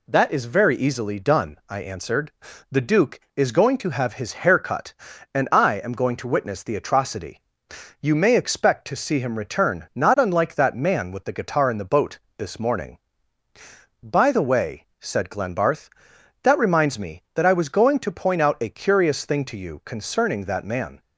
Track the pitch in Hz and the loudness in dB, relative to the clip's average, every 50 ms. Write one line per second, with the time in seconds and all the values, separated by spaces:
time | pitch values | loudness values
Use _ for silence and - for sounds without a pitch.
0 | _ - 110 165 226 - - 139 117 117 123 185 214 175 127 - 127 143 135 120 | _ 2 2 2 2 2 -2 -6 -6 0 2 4 4 4 2 2 0 -2 -2 -2
1 | 110 101 104 101 98 139 151 147 92 76 73 _ _ _ 101 101 76 92 95 87 | -4 -6 -6 -4 0 2 2 2 2 -2 -10 _ _ _ -10 -10 -8 -8 -10 -10
2 | - - 113 139 151 - _ _ - - - - _ _ - 135 123 - 208 214 | -6 -4 -4 -4 -4 -6 _ _ -20 -20 -20 -20 _ _ -2 -2 0 2 2 2
3 | 151 - - - _ _ _ - 139 123 110 160 202 247 269 254 - 180 127 127 | 2 2 -2 -20 _ _ _ -2 -2 2 4 4 4 4 2 0 -4 -6 -2 -2
4 | 131 120 - - 127 104 - - - 170 185 160 - - 92 73 - - _ _ | -4 -4 -4 -6 -10 -10 -10 0 4 4 4 4 2 -4 -6 -6 -8 -14 _ _
5 | - - - - - _ _ 135 135 - - 202 240 160 107 101 - 117 120 107 | -20 -20 -20 -20 -20 _ _ -2 0 4 4 4 4 4 0 -2 -6 -8 -4 -2
6 | 127 123 123 123 - 120 135 139 - 98 98 - - - 110 95 - - 139 135 | -2 -2 -2 -4 -4 -2 -4 -2 -2 -4 -10 -8 -6 -6 -6 -6 -2 2 2 2
7 | 131 - - 107 73 67 - _ _ _ _ _ _ _ - - - - _ _ | 2 0 -8 -10 -10 -12 -16 _ _ _ _ _ _ _ -20 -20 -20 -20 _ _
8 | - 147 151 151 180 226 247 202 - - - - - 202 - - _ - 139 - | 0 0 2 4 4 4 4 4 2 -2 -4 2 2 2 2 0 _ -12 -10 -10
9 | - - 156 135 120 123 113 110 104 - - - 196 135 95 82 82 _ _ 120 | -4 -2 -2 -2 -2 -4 -6 -6 -8 -6 -2 0 0 0 0 -6 -10 _ _ 0
10 | 143 190 262 285 262 202 175 170 165 - - - 139 120 - 113 139 180 190 131 | 2 4 4 4 2 2 2 0 0 0 2 2 2 2 2 0 -2 -2 0 -2
11 | 92 90 92 98 _ - 95 - 92 - - 147 139 127 113 104 98 92 143 147 | -4 -6 -8 -8 _ -8 -8 -8 -10 -4 0 0 0 0 0 -4 -2 2 2 2
12 | 113 - - - _ _ _ - 101 - - - 110 117 120 95 71 60 62 _ | 2 0 -6 -18 _ _ _ -10 -10 -10 -8 -6 -4 -2 -2 -4 -6 -10 -14 _
13 | _ _ _ _ _ _ _ _ _ _ _ - - - - - _ _ _ _ | _ _ _ _ _ _ _ _ _ _ _ -20 -20 -20 -20 -20 _ _ _ _
14 | - 110 - 180 240 285 254 226 151 123 127 120 92 78 71 - _ _ _ _ | -14 0 2 4 4 4 2 2 2 2 2 2 2 -2 -6 -12 _ _ _ _
15 | - - - 113 95 - - 101 98 90 87 90 101 120 151 - - _ _ _ | -14 -4 -2 -2 -2 -2 -6 -6 -6 -6 -2 2 2 2 2 0 -10 _ _ _
16 | _ _ _ _ _ _ _ _ _ 247 285 - 247 196 170 160 156 147 - 107 | _ _ _ _ _ _ _ _ _ 2 4 4 2 2 4 2 2 2 0 -4
17 | 98 82 80 - _ _ _ - 160 185 190 175 170 135 - 196 226 269 294 277 | -10 -10 -12 -14 _ _ _ 2 2 4 4 2 0 0 2 4 4 4 4 0
18 | - 208 165 - - 190 185 170 151 147 - - 120 104 _ - - 196 196 196 | -2 -6 -8 -2 -2 -2 0 2 2 2 2 0 -6 -8 _ -4 0 2 4 4
19 | 180 156 135 - - - 151 143 135 - - 101 92 85 78 - _ - 123 110 | 4 2 0 -2 -4 -2 -2 -2 -2 -6 -8 -10 -10 -10 -10 -12 _ -12 -10 -10
20 | - - - 220 233 214 135 101 98 90 95 90 - 95 113 131 110 71 67 71 | -10 -4 -2 0 0 0 -2 -4 -4 -4 -4 -4 -4 -4 -6 -6 -6 -8 -10 -18
21 | _ _ _ | _ _ _